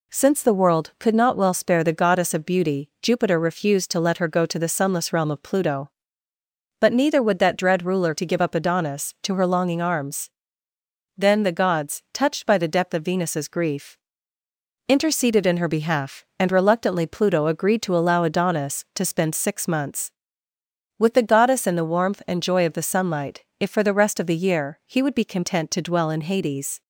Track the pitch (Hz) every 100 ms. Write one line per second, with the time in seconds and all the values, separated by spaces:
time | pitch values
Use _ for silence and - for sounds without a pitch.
0 | _ - 269 294 247 190 185 160 160 _
1 | 233 220 240 190 190 180 - 170 165 160
2 | 175 180 170 160 156 180 156 139 147 _
3 | - 240 214 170 165 - 208 196 - 175
4 | 170 170 170 170 165 165 165 - 190 180
5 | - 170 156 143 - 196 175 139 143 _
6 | _ _ _ _ _ _ _ _ 220 233
7 | 294 302 220 185 185 - 185 185 180 190
8 | 170 151 165 175 175 165 175 180 156 143
9 | - _ - 190 180 180 180 170 170 170
10 | 139 - - _ _ _ _ _ _ _
11 | _ - 196 208 202 170 185 160 147 -
12 | _ - 277 - - 196 165 180 180 170
13 | 156 185 165 160 147 - 170 143 - _
14 | _ _ _ _ _ _ _ _ - 269
15 | 320 - 240 220 185 175 170 156 156 151
16 | 135 - _ _ 185 185 190 233 220 180
17 | 165 - 208 170 151 160 190 233 - 175
18 | 175 175 170 175 180 165 139 - - -
19 | 185 - 160 - - - - 160 139 -
20 | - _ _ _ _ _ _ _ _ _
21 | 226 262 220 220 247 262 - 175 160 175
22 | 185 202 - 175 160 185 170 160 156 190
23 | 185 151 139 - _ _ 196 - 208 202
24 | 208 - 175 165 190 170 139 151 _ 254
25 | 277 247 214 185 175 180 160 - 160 170
26 | 160 156 156 196 156 139 139 -